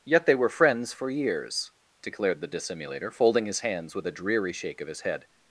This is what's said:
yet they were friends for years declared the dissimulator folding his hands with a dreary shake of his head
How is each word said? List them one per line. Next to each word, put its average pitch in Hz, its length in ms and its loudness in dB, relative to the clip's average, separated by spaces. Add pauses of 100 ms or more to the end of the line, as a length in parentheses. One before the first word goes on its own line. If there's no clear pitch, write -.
yet 165 220 4
they 143 100 8
were 123 140 2
friends 120 440 2
for 131 160 -6
years 107 600 -4 (300)
declared 90 400 -2
the 85 60 -8
dissimulator 80 640 -8
folding 113 340 4
his 104 140 -4
hands 87 340 -6
with 90 140 -6
a 87 40 -2
dreary 92 420 -2
shake - 280 -10
of 73 60 -10
his 78 140 -12
head 82 260 -6 (240)